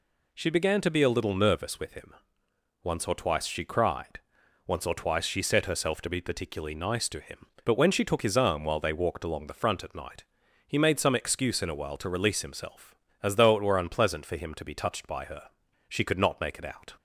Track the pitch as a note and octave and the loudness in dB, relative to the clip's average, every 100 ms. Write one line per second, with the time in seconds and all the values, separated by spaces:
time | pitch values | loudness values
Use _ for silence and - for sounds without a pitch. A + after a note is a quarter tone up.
0 | _ _ _ - E3 E3 F#3+ G3+ F3+ D3+ | _ _ _ -6 -2 2 2 2 2 4
1 | C#3 A#2+ A2 F#2+ G#2 F2 - - - - | 4 4 2 4 4 4 -2 -8 -10 -12
2 | - - _ _ _ _ _ _ F2+ E2 | -18 -20 _ _ _ _ _ _ -6 -4
3 | - F2 F2 D#2 - - E2+ - A2 B1+ | -4 -4 0 -2 -2 -6 -2 2 2 0
4 | - - _ _ _ _ - F2 F2 E2+ | -10 -18 _ _ _ _ -6 -4 -2 -2
5 | E2+ D#2+ - F#2+ - G#2+ G2 E2+ D#2+ D#2+ | -2 -2 -2 -2 2 2 2 -2 -2 -4
6 | - F2+ - F2 F#2 - D2+ D#2 F2+ A#2 | -4 -6 -4 -6 -6 -8 -8 -6 -4 -2
7 | - - - - - - - A2+ E3+ - | -4 -6 -12 -18 -18 -6 0 4 4 4
8 | A3 D#3 G#2+ G2+ A#2+ D2+ D#2 D#2 D#2 D#2 | 0 0 2 2 2 2 0 0 0 0
9 | F2 - E2+ D2+ D2 - A2+ F#2 D#2+ - | -2 -2 -6 -6 -8 -2 -2 -2 -8 -14
10 | B1+ - _ _ _ _ _ C#3+ D#3 D3+ | -14 -16 _ _ _ _ _ 2 2 4
11 | C#3+ A#2+ - - B2+ - E2+ D2 C#2+ C#2+ | 2 2 0 0 0 0 -4 -4 -6 -6
12 | F#2+ F2+ G#2 F#2+ C#2+ - E2+ - - _ | -4 0 0 0 -6 -10 -12 -14 -20 _
13 | _ _ G2+ G2+ A2+ G#2+ G2+ F#2+ F2 - | _ _ -2 8 8 8 4 2 0 2
14 | G#2+ D#2+ - E2 E2 D2+ - C#2+ G#2 - | 0 0 -8 -8 -8 -8 -10 -4 -4 -6
15 | - C#2+ C#2 D2 - _ _ _ _ - | -8 -8 -8 -14 -16 _ _ _ _ -4
16 | G#2+ F#2 F#2+ - D#2 - D2 - - - | -2 2 2 0 -6 -6 -12 -14 -18 -20